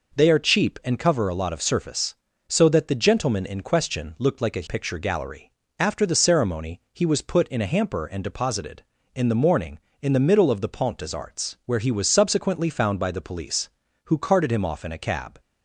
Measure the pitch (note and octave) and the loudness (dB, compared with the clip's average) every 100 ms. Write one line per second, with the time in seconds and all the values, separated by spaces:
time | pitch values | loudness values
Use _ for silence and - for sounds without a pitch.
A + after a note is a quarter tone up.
0 | _ C3+ D#3+ D#3 - G#3+ C3 - B2+ B2 | _ 2 4 4 4 2 2 -2 -4 0
1 | E3+ C3+ G2 F2 F2+ D#2+ - A#2+ - - | 0 2 0 -2 -4 -4 -2 -2 -4 -6
2 | - - _ _ _ - E3 D#3 - B2+ | -6 -8 _ _ _ 4 6 4 2 0
3 | G3 A3 D3 G#2 F#2 G2 - E3 - - | 2 2 2 -2 -2 -8 -2 -2 -2 -6
4 | D2+ - C3 - A2+ F#2+ F2 - - E2+ | -8 -2 -2 0 -4 -4 -6 -8 -6 -6
5 | F#2+ E2+ C#2 C#2+ _ _ _ - G3 - | -4 -4 -6 -12 _ _ _ -4 -4 0
6 | G3+ D#3+ - E3 G#2 D#2+ D#2+ F2 _ - | 0 2 4 4 2 -2 -8 -12 _ -4
7 | E3+ D3 - F3 E3 B2+ F#2+ F3+ A3+ F2 | 0 0 2 0 0 -2 0 0 0 -4
8 | D#2 G2 F#2+ - B2+ G#2 D2 - _ _ | -6 -6 -8 -4 -4 -4 -8 -16 _ _
9 | _ C3 B2 A2+ D#3 D3+ D2+ C#2+ _ _ | _ -2 0 4 4 2 -2 -12 _ _
10 | C#3 C3 C#3+ G#3 E3+ G#2 F#2+ - B2+ - | 0 2 4 6 4 2 -4 -2 -4 -2
11 | D#2+ D#2+ - - - - - A#2+ A#2+ G#2 | -8 -8 -10 -10 -10 -10 -4 -2 0 0
12 | F#2 - G#3 - - - E3 - A2 G2 | 2 2 2 0 -2 -2 -4 0 0 0
13 | F#2 F2+ - F2 D2+ - - _ _ _ | -2 -4 -8 -10 -6 -6 -8 _ _ _
14 | _ D#3 - F#3+ D3 A2+ F2+ D#2 E2 D#2+ | _ -2 2 2 2 -2 -2 -4 -8 -8
15 | - D#2+ B1 - _ _ | -4 -6 -8 -18 _ _